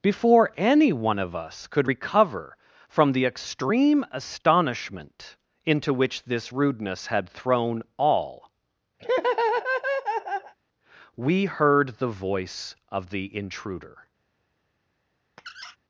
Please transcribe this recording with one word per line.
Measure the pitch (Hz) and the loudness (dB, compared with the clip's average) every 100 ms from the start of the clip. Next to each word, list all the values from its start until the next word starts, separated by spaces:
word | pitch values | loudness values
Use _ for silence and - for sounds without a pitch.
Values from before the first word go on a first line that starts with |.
Before | 196 202 233 233 220 - | 0 2 6 6 6 0
any | 202 294 302 | 4 6 4
one | 131 110 101 | 4 0 0
of | 92 | -2
us | 85 80 - - | -4 -8 -14 -2
could | 147 131 | 0 0
recover | 123 - 202 196 98 76 - _ _ _ | -2 0 2 2 0 -12 -20 _ _ _
from | - 147 | 2 4
the | 131 | 4
extreme | 127 - - - 131 233 294 294 - | 0 -4 -14 -6 0 2 4 2 0
astonishment | 135 - - 160 170 151 117 - 95 71 _ - - _ _ | -10 -12 0 4 4 4 -4 -10 -12 -14 _ -20 -20 _ _
into | - 151 151 | 0 0 2
which | 131 131 - | 0 0 -2
this | 123 120 - | -4 -6 -4
rudeness | 127 143 117 101 92 - | -2 -2 -2 -6 -6 -2
had | 107 90 | -2 -4
thrown | - 127 123 117 113 - - | -8 0 0 0 -4 -10 -2
all, | 147 107 73 64 - _ _ _ _ _ - 508 381 440 453 466 494 - 539 539 - 440 415 392 - _ _ _ _ - - | 2 2 -2 -12 -20 _ _ _ _ _ -2 0 0 0 0 0 -2 -4 -2 -4 -4 -6 -6 -10 -10 _ _ _ _ -20 -20
we | - 127 185 | -6 -2 0
heard | 190 - 151 143 135 113 | -2 2 4 4 0 -4
the | 127 | -6
voice | 101 95 98 92 - - - _ | -4 -4 -4 -6 -12 -14 -18 _
of | 101 92 | -8 -6
the | 101 98 | -8 -8
intruder. | 104 98 - 104 90 - 55 _ _ _ _ _ _ _ _ _ _ _ _ _ - 1077 1077 - _ | -8 -8 -10 -10 -10 -12 -20 _ _ _ _ _ _ _ _ _ _ _ _ _ -20 -20 -18 -20 _